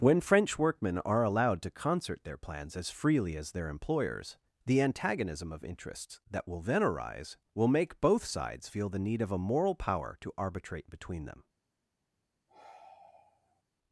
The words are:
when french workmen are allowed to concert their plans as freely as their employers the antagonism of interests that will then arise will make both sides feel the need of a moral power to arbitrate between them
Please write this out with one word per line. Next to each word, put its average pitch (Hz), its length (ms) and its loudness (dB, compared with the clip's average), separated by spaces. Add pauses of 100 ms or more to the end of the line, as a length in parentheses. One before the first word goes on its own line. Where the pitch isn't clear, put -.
when 151 180 8
french 202 380 4
workmen 113 400 0
are 110 260 2
allowed 107 380 2
to 92 80 -6
concert 147 540 -2
their 73 140 -10
plans 76 380 -10
as 90 140 -6
freely 113 480 2
as 76 140 -8
their 82 180 -4
employers 73 680 -4 (260)
the 131 160 4
antagonism 110 720 -2
of 80 120 -12
interests - 640 -12
that - 200 -6
will 87 160 -8
then 135 180 2
arise 65 560 -4 (160)
will 110 140 4
make 147 340 2
both 202 240 4
sides 62 420 -6
feel 101 240 -4
the 95 160 -2
need 110 160 0
of 101 120 0
a 92 60 0
moral 147 360 0
power 80 460 -4
to - 160 -10
arbitrate 90 520 -6
between 82 360 -10
them - 180 -16 (2500)